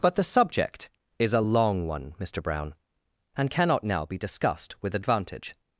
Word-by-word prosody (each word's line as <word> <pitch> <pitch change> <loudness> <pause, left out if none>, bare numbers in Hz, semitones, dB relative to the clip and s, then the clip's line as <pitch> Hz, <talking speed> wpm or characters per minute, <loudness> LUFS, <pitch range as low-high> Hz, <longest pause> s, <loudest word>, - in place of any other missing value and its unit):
But 180 0 +4
the 200 - +3
subject 245 +7 +2 0.3
is 115 -1 +3
a 115 -1 +4
long 110 -5 +2
one, 75 -5 -7
Mister - - -4
Brown, 75 -2 -5 0.6
and 140 -1 0
cannot 170 +1 +3
now 100 -7 -1
be 95 +4 -8
discussed - - -1
with - - -4
advantage. - - -2
110 Hz, 165 wpm, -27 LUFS, -, 0.6 s, But